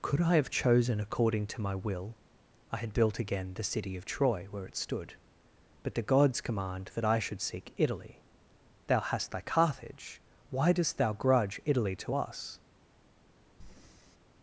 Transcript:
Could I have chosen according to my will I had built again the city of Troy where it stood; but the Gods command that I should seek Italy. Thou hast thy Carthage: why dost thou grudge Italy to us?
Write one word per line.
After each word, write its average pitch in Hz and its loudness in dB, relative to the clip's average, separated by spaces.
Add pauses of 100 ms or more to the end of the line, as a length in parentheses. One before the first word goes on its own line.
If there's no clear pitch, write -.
Could 139 0
I 170 4
have 147 4
chosen 120 4
according 107 0
to - -6
my 98 -2
will 98 -4 (540)
I 110 -4
had 107 -6
built 110 2
again 95 -4
the 104 -6
city 95 -4
of 90 -10
Troy 101 0
where 98 -6
it - -16
stood; - -6 (640)
but 120 -4
the 120 0
Gods 135 4
command 95 -4
that 110 -2
I 113 4
should 104 -6
seek - -8
Italy. 120 -4 (640)
Thou 123 4
hast - -4
thy 95 -4
Carthage: - -2 (280)
why 139 2
dost 170 0
thou 113 2
grudge 113 2
Italy 110 2
to - -4
us? - -6 (1800)